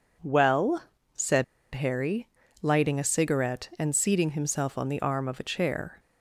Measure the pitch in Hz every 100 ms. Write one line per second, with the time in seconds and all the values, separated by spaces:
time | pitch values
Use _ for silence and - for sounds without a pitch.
0 | _ _ 156 143 139 135 214 339 - _
1 | _ - - 135 127 _ _ 131 135 127
2 | 139 220 - _ _ _ 156 151 147 139
3 | 139 - 156 143 123 123 - - 156 143
4 | - 196 160 147 147 - 139 - 131 143
5 | 139 135 131 127 - - 170 - 170 -
6 | _ _